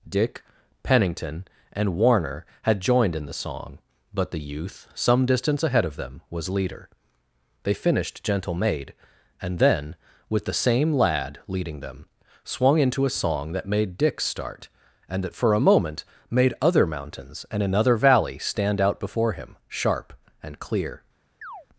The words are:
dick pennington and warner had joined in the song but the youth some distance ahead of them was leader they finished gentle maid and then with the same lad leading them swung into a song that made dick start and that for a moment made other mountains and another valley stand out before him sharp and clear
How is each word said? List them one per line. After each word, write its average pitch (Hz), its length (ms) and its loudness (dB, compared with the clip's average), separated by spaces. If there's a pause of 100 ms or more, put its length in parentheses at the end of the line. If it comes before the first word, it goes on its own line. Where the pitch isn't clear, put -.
dick 98 360 0 (400)
pennington 90 600 0 (260)
and 101 240 -2
warner 87 500 2 (180)
had 107 160 2
joined 113 360 2
in 76 120 -4
the 69 60 -10
song - 460 -8 (340)
but 98 180 -2
the 80 100 -4
youth 73 520 -8
some 123 320 2
distance 131 380 0
ahead 120 220 2
of 73 100 -6
them 67 340 -10
was 82 200 -6
leader 95 400 -4 (760)
they 101 120 0
finished - 480 0
gentle 98 320 -2
maid 85 380 -2 (480)
and 92 180 -4
then 80 360 2 (340)
with 107 160 0
the 90 80 -2
same 135 400 2
lad 78 540 0
leading 82 340 -4
them 67 260 -12 (360)
swung 143 360 2
into 131 260 2
a 127 100 -2
song 78 360 -2
that 90 160 -4
made 101 300 0
dick - 220 0
start - 500 -8 (380)
and 92 160 -2
that 90 120 -6
for 110 180 2
a 104 60 2
moment 117 440 2 (260)
made 127 320 2
other 151 260 4
mountains 71 640 -10
and 104 100 -2
another 104 340 4
valley 107 440 4
stand 101 420 0
out 98 180 2
before 113 340 -2
him 69 240 -12 (100)
sharp - 460 -2 (280)
and 73 160 -10
clear 82 460 -4 (760)